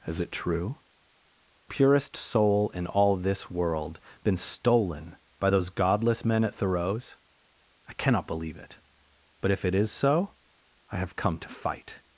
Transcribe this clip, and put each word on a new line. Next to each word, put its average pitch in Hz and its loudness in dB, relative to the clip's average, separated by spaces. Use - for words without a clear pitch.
Is 85 -4
it 85 -4
true? 87 -4
Purest 139 2
soul 104 2
in 87 -4
all 101 4
this 95 -2
world 80 -2
been 95 2
stolen 87 0
by 98 2
those 92 2
Godless 107 0
men 113 2
at 101 -4
Thoreau's? 95 -4
I - -18
cannot 113 0
believe 80 -6
it! - -18
But 98 2
if 98 0
it 90 2
is 107 2
so, 156 2
I 101 -6
have 90 -4
come 82 0
to - -14
fight!" - -8